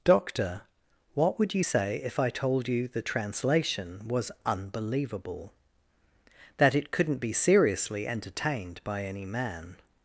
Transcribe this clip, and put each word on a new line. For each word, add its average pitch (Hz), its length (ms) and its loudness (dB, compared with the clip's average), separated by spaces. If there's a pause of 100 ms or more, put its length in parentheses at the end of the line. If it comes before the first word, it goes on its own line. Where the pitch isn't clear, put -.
"Doctor, 107 600 4 (500)
what 160 240 2
would 214 160 0
you 190 100 0
say 110 440 0
if 127 160 -4
I 131 100 2
told 131 380 0
you 123 200 0
the 117 140 -4
translation 107 1040 -2
was 120 240 -2 (140)
unbelievable; 107 1080 -4 (1040)
that 139 180 6
it - 160 0
couldn't 156 260 0
be 120 160 -2
seriously 110 760 4
entertained 107 760 -4
by 101 200 -4
any 98 200 -6
man? 95 540 -6 (260)